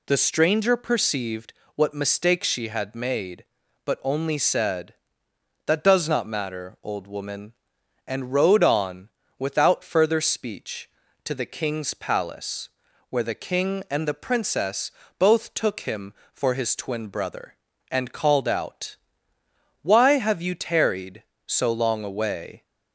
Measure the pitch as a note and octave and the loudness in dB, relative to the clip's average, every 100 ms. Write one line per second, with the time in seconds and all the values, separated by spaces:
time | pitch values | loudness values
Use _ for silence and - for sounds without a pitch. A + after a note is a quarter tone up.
0 | - C#3 - - E3 G#3+ G#3+ A#3+ - A#3+ | 0 0 2 4 4 4 2 0 0 -2
1 | - C#3 A#2 A2 - _ _ - D3 C#3+ | 0 -2 -4 -6 -10 _ _ 0 2 2
2 | C#3+ - F3 F3 - - A2+ A2 G2+ A#2 | -2 0 2 0 -2 -4 -4 -4 -4 -4
3 | B2 A#2+ F#2 F2 - _ _ _ - C#3 | -4 -2 -4 -10 -18 _ _ _ -6 -4
4 | C3+ D3+ D#3+ D3+ - B2+ G#2+ F2+ F2 _ | -2 -2 -2 0 0 0 0 -2 -8 _
5 | _ _ _ _ _ _ - D#3 G3 F#3+ | _ _ _ _ _ _ -2 2 4 4
6 | D#3 C#3+ G2+ G#2+ F#2+ F#2 F#2 - - G#2 | 2 -2 0 -6 -4 -8 -10 -10 -8 -8
7 | G2 G2+ G2+ G2+ G#2+ _ _ _ _ _ | -6 -8 -6 -8 -10 _ _ _ _ _
8 | - C3+ B2+ C3+ E3 G#3 D#3+ A2 F#2+ F#2 | -8 -6 -2 4 4 6 6 4 0 -8
9 | G2+ _ _ _ C3 D3 D#3 F3 - D#3+ | -18 _ _ _ -2 4 4 2 0 2
10 | D#3 D#3+ - - A#2+ G2+ - - - _ | 2 2 -2 -4 -8 -10 -10 -12 -14 _
11 | _ _ - C3 A#2+ - D#3 D#3 D3 - | _ _ -8 -6 -6 -4 -4 -2 -6 -8
12 | - G#2+ F2 - - - - _ _ _ | -2 0 0 -8 -10 -10 -12 _ _ _
13 | _ B2+ A2+ G#2+ - F3+ F#3+ G3 - D3 | _ -4 -2 -6 -2 -2 0 -4 -4 -2
14 | D3+ D3 - B3 G#3+ B2 G2 - - _ | -2 -4 -2 -2 0 -2 -2 -4 -10 _
15 | - _ G3 A3+ - - A3 - - G#2+ | -20 _ 4 4 2 -2 -2 -2 -6 -6
16 | G2 _ _ _ C3+ B2+ A#2 - - A#2 | -8 _ _ _ 0 0 -2 -4 -4 -6
17 | A2 G#2 F#2 - - _ _ _ _ C3 | -4 -4 -4 -6 -16 _ _ _ _ -4
18 | B2+ - D3+ C#3+ B2 G2 E2 _ - - | -4 -2 2 2 2 -2 -4 _ -14 -14
19 | _ _ _ _ _ _ _ _ D#3 A3 | _ _ _ _ _ _ _ _ 4 6
20 | C4 C#4+ G#3+ F3+ F3+ F3 - E3+ C3 F#2+ | 6 4 2 -2 -2 -4 0 2 2 0
21 | F#2+ G2 _ _ - - B2 A2+ A2+ A2 | -8 -14 _ _ -6 0 0 2 2 2
22 | G#2 G2 A2 F2+ E2+ G#2+ _ _ _ | -4 -2 -2 -2 -8 -14 _ _ _